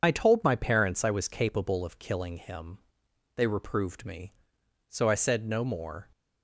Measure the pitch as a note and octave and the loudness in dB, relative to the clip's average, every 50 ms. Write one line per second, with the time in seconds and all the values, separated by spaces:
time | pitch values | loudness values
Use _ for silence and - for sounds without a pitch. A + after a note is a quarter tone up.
0 | - E3+ D#3 - - A3 A#3 A3+ - D3 B2+ - - - A#2 A2 A2 A#2 F#2 - | 4 4 2 6 6 6 6 6 6 2 2 2 2 2 4 4 4 2 0 0
1 | - A2 G#2 G2 - - - - A#2+ G#2+ - G#2+ F#2 - G2 F2+ F2+ E2 - _ | 0 0 0 0 -2 -4 -2 -2 -2 0 0 -2 0 0 -2 -2 -2 -6 -10 _
2 | - - G#2+ F2+ F2+ E2+ E2+ E2+ - - F#2 E2 D#2+ E2 F#2 - _ _ _ _ | -6 -6 -4 -4 -4 -6 -8 -12 -12 -12 -12 -10 -10 -12 -16 -16 _ _ _ _
3 | _ _ _ _ _ _ _ - A#2+ A2+ G#2 G2 - - - G#2+ G2 F2+ - - | _ _ _ _ _ _ _ -2 0 0 0 -2 -4 -2 -2 -2 -2 -2 -6 -10
4 | - - E2+ E2+ F2+ G2+ _ _ _ _ _ _ _ _ _ _ _ _ - - | -12 -12 -10 -10 -14 -16 _ _ _ _ _ _ _ _ _ _ _ _ -4 0
5 | B2 A2 G#2+ G2+ - C3+ A#2+ A2+ A2 A2 A2 A2+ A#2+ C3 G#2+ E2 E2 D#2+ D2+ F2+ | 2 2 2 2 2 0 0 0 -2 -4 -2 -2 -2 -2 -4 -4 -6 -8 -10 -12
6 | G#2 _ _ _ _ _ _ _ | -14 _ _ _ _ _ _ _